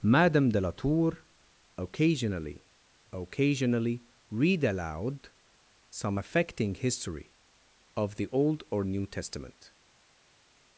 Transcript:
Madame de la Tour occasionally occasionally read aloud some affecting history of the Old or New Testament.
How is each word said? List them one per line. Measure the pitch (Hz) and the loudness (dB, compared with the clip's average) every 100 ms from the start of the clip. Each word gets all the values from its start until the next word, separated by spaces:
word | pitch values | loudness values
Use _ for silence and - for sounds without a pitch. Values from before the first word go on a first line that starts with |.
Madame | 104 135 175 151 135 | 6 6 6 6 4
de | 104 | 2
la | 92 | 0
Tour | - 135 160 165 160 _ _ _ _ _ - | -2 0 2 2 -2 _ _ _ _ _ -10
occasionally | 90 - 156 147 113 90 76 76 _ _ _ _ _ | -8 2 2 2 0 -2 -6 -10 _ _ _ _ _
occasionally | 92 90 - 143 135 127 120 117 120 - _ _ | -10 -8 0 2 2 2 2 0 -4 -10 _ _
read | 107 160 190 | 0 2 4
aloud | 127 95 82 78 113 139 - _ _ _ _ _ _ | 0 0 -4 -4 -6 -6 -14 _ _ _ _ _ _
some | - 107 | -6 -2
affecting | 98 - 170 175 - 104 - | -2 0 -2 -2 -2 -2 0
history | 127 - - 76 - _ _ _ _ _ _ - | -4 -4 -6 -10 -14 _ _ _ _ _ _ -4
of | 104 | -4
the | 101 101 | -4 -2
Old | 131 151 156 - | 0 0 -2 -4
or | 104 | -4
New | 98 98 98 | -2 -2 -4
Testament. | - - 87 65 _ - _ _ _ _ _ _ _ _ _ _ | -8 -8 -10 -12 _ -20 _ _ _ _ _ _ _ _ _ _